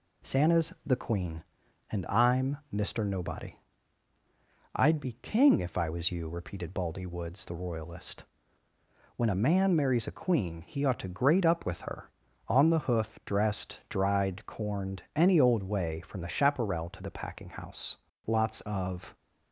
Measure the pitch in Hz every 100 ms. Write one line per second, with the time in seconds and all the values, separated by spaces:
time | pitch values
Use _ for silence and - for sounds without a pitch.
0 | _ _ - 131 160 170 156 - - 127
1 | - 104 87 80 - _ _ _ _ 101
2 | - 104 120 127 131 143 _ 104 101 -
3 | 104 98 85 73 - - _ _ _ _
4 | _ _ _ _ _ _ _ - 135 156
5 | 135 - - 220 285 139 87 - 80 85
6 | 82 87 80 85 - 85 85 92 87 85
7 | 92 87 85 - - 87 90 82 80 85
8 | - - - _ _ _ _ _ _ _
9 | _ - 117 92 123 185 196 165 139 123
10 | - - - 170 90 82 - 139 139 -
11 | 92 90 131 180 175 170 92 85 - -
12 | - _ _ _ - 113 160 160 - 117
13 | - - - 101 107 - - - _ 98
14 | 98 101 98 95 - - 104 101 95 95
15 | - - 180 180 123 117 95 101 85 78
16 | - 95 85 - 143 143 107 85 82 -
17 | 95 - 90 - 92 - - - - -
18 | _ _ - 110 113 - 107 98 95 90
19 | - - _ _ _